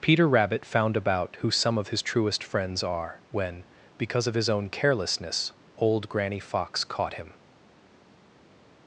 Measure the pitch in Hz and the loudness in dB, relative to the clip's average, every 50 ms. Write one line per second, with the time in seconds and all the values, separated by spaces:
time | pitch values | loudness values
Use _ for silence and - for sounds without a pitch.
0 | - - 160 160 170 151 131 113 104 95 107 113 - - - 117 110 110 107 110 | 6 6 6 6 6 6 6 6 6 4 0 -4 -4 0 2 2 2 4 2 0
1 | 98 101 95 92 87 - - - - 117 - - - 117 117 110 101 - 110 104 | 2 2 2 2 0 -4 -6 -4 -2 0 0 2 0 2 0 0 -2 -2 -4 -4
2 | - - - 120 110 104 98 - - - - 104 95 92 92 90 - 90 87 85 | -4 0 0 2 2 2 0 -2 -6 -2 -2 -2 -2 -2 -4 -4 -4 -4 -4 -4
3 | 82 82 - - - _ - 104 95 90 87 90 92 - - - - - - - | -6 -8 -12 -16 -16 _ -4 -2 -2 -2 -6 -12 -16 -20 -20 -20 -20 -20 -6 -6
4 | 123 - - 123 117 123 110 117 110 113 107 101 101 98 - - - 143 135 110 | -6 -2 0 0 0 0 0 0 0 2 0 0 -2 -4 -4 0 2 2 2 2
5 | 90 - - - 87 85 - - - - - - - - _ - 117 110 110 110 | -2 -4 -4 -6 -6 -6 -6 -6 -6 -6 -10 -16 -20 -20 _ 0 2 2 2 0
6 | 107 - - 107 101 98 104 98 - - - 98 87 - - - - - - - | -2 -2 -2 -2 -2 -2 -4 -6 -6 -4 -4 -4 -4 -2 -4 -6 -6 -4 -4 -4
7 | 92 82 - - 82 85 - - - - _ _ - - _ - _ _ - - | -4 -4 -6 -10 -14 -14 -18 -20 -20 -20 _ _ -20 -20 _ -20 _ _ -20 -20
8 | _ _ - - _ - - - - - - - - - - _ - | _ _ -20 -20 _ -20 -20 -20 -20 -20 -20 -20 -20 -20 -20 _ -20